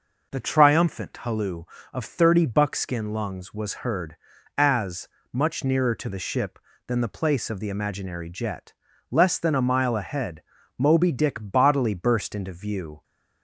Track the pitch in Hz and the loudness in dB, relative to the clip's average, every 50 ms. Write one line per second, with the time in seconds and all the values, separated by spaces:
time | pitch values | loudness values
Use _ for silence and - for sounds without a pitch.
0 | _ _ _ _ _ _ - 131 - - - 156 147 143 147 160 175 165 - - | _ _ _ _ _ _ -8 -6 -6 0 6 8 8 8 8 6 4 2 0 -4
1 | - - - - - 120 113 110 104 95 87 85 82 _ - - - - - 131 | -8 -8 -10 -8 -4 -4 -2 0 0 -2 -2 -4 -8 _ -18 -20 -20 -8 -6 -6
2 | 117 - - - 170 165 170 175 170 127 110 147 147 143 - - - - 131 117 | -6 -6 0 4 4 6 6 6 4 4 4 2 2 2 0 -8 -6 -4 -4 -4
3 | 107 104 107 110 107 98 95 92 90 - - 104 107 101 - - - 127 107 92 | -2 -2 -2 -2 -2 -4 -4 -8 -10 -10 -6 -6 -6 -6 -6 -6 -4 -2 -2 -2
4 | 85 78 - _ _ _ - _ _ _ _ - 147 143 135 120 104 92 87 - | -4 -6 -10 _ _ _ -20 _ _ _ _ 0 2 2 2 0 -2 -4 -8 -10
5 | - _ _ _ _ _ - 123 147 160 - - - 131 131 131 131 123 113 - | -14 _ _ _ _ _ -2 -2 -2 -2 -2 -2 -2 0 0 2 2 0 0 -2
6 | - 117 95 92 - - - 131 107 92 _ - _ _ _ _ _ - 127 123 | -4 -6 -6 -6 -8 -4 -4 -4 -4 -4 _ -18 _ _ _ _ _ -4 -2 -2
7 | 120 113 - - 165 156 147 123 - - 110 92 107 104 98 101 104 104 98 101 | -2 -2 -4 -2 0 0 0 0 -2 -6 -6 -6 -4 -4 -4 -2 -4 -4 -4 -6
8 | 95 95 87 85 82 85 87 - 117 110 85 - _ - _ _ _ _ _ _ | -6 -6 -6 -6 -8 -8 -6 -4 -4 -4 -4 -6 _ -20 _ _ _ _ _ _
9 | _ _ 120 147 180 185 - - - 165 151 135 123 123 127 131 131 123 120 107 | _ _ 2 4 4 4 2 -2 0 0 0 2 0 0 0 0 0 0 -2 -2
10 | 92 - 143 147 120 92 80 76 _ _ _ _ _ _ _ - 127 147 165 160 | -4 -4 -6 -4 -4 -6 -8 -12 _ _ _ _ _ _ _ 0 2 4 4 4
11 | 175 180 139 120 151 143 - - 107 98 - 127 131 143 139 139 127 113 101 87 | 4 2 2 0 -2 -2 -2 -6 -12 -2 2 4 4 4 4 2 0 0 -2 0
12 | - 120 120 104 - - - 104 95 92 90 85 98 104 104 95 87 78 76 76 | 0 0 0 0 -2 -4 -6 -6 -6 -6 -8 -8 -6 -4 -4 -4 -6 -8 -12 -14
13 | _ _ _ _ _ _ _ _ | _ _ _ _ _ _ _ _